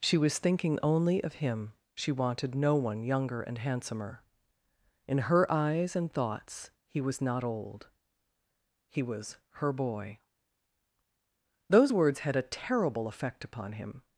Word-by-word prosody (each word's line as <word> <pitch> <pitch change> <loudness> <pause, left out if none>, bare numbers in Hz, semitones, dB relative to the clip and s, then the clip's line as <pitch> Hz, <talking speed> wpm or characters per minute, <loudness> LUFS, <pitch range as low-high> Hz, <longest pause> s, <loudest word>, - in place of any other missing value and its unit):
She 175 - +5
was 150 -2 +3
thinking 180 -5 +2
only 165 +5 +3
of 165 - -5
him; 110 -7 -3 0.2
she 150 - -2
wanted 130 0 -2
no 145 +1 +4
one 115 -6 -1
younger 130 -1 -1
and 120 +1 -8
handsomer; 120 -4 -5 0.8
in 135 0 +1
her 175 +6 +5
eyes 160 +3 +1
and 170 -3 -1
thoughts 120 -6 -5 0.2
he 150 - -4
was 135 0 -2
not 125 -1 -1
old: 105 -3 -6 1.0
he 140 - -2
was 110 -2 -7 0.2
her 145 -1 0
boy. 110 -6 -5 1.5
Those 245 +8 +9
words 155 - +4
had 140 -3 -1
a 130 - +2
terrible 135 - -1
effect 125 +4 -7
upon 105 -3 -10
him. 110 +5 -11
135 Hz, 145 wpm, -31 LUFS, 115-155 Hz, 1.5 s, Those